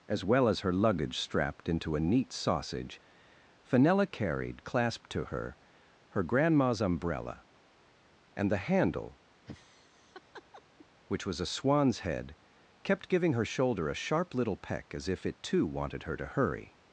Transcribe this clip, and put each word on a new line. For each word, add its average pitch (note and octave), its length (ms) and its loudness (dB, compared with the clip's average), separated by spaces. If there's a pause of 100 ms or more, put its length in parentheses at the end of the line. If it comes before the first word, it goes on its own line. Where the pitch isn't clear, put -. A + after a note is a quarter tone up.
As F#2+ 180 -2
well B2 220 4
as F#2+ 140 2
her F#2 120 2
luggage F2+ 440 2
strapped - 520 -2
into D#2+ 260 0
a D2+ 40 0
neat G2 340 2
sausage, C2+ 680 -4 (600)
Fenella F3 460 4
carried C2 580 -4
clasped A#2+ 480 -2
to D#2+ 140 -2
her A#1+ 300 -6 (580)
her G2 100 2
grandma's B2+ 580 4
umbrella, D#2+ 600 -2 (920)
and G2+ 140 0
the G2 80 2
handle, F#2 640 0 (1900)
which - 180 -2
was F2+ 140 -4
a F2 60 0
swan's C#3 540 2
head, C2+ 360 -6 (460)
kept - 260 -2
giving F3 240 2
her A#2 140 2
shoulder A#2 420 0
a C#2 60 -2
sharp - 400 -2
little A2+ 240 0
peck - 360 -8
as D2 140 -6
if F#2 180 -2
it - 160 -6
too F3 240 2
wanted C#2+ 380 -4
her D#2 140 -4
to C#2 80 -6
hurry... C#2+ 520 -2 (140)